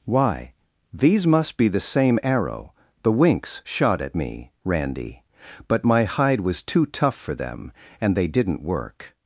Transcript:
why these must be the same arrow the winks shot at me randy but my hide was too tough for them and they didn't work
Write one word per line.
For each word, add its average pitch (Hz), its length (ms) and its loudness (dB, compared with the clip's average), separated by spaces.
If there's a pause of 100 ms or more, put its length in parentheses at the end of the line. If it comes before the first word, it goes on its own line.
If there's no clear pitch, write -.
why 104 480 0 (400)
these 175 320 2
must 160 320 2
be 117 100 4
the 98 120 0
same 127 440 0
arrow 76 500 -4 (300)
the 110 80 4
winks 127 520 2
shot 107 380 0
at 69 160 -6
me 60 360 -6 (140)
randy 67 580 -4 (440)
but 113 180 0
my 117 200 4
hide 135 360 0
was 90 220 -2
too 165 220 2
tough 147 300 -2
for - 200 -8
them 64 360 -10 (300)
and 101 140 2
they 92 120 2
didn't 92 360 -2
work 71 500 -6 (120)